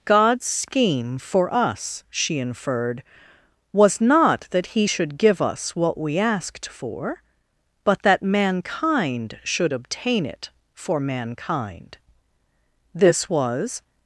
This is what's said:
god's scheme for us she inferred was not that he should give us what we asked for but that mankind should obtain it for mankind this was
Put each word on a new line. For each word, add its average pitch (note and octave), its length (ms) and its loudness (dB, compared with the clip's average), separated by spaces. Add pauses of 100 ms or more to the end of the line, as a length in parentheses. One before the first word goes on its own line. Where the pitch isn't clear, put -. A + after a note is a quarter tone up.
god's A3 420 4
scheme C3 720 -2
for F3+ 340 0
us - 560 -4
she - 300 -4
inferred B2 640 -4 (680)
was G3+ 300 4
not B3 480 4
that F3+ 180 -2
he G#3+ 200 0
should D3+ 320 -4
give G#3 240 4
us - 340 -4
what E3 220 0
we D#3 200 -4
asked G#3+ 520 -4
for C#3 520 -8 (640)
but G3 180 2
that F#3+ 200 4
mankind F#3+ 1200 -2
should D#3+ 300 0
obtain F3+ 520 -4
it - 260 -10 (220)
for D#3+ 280 -4
mankind B2 1000 -6 (960)
this F3 340 4
was C#3 540 -2 (240)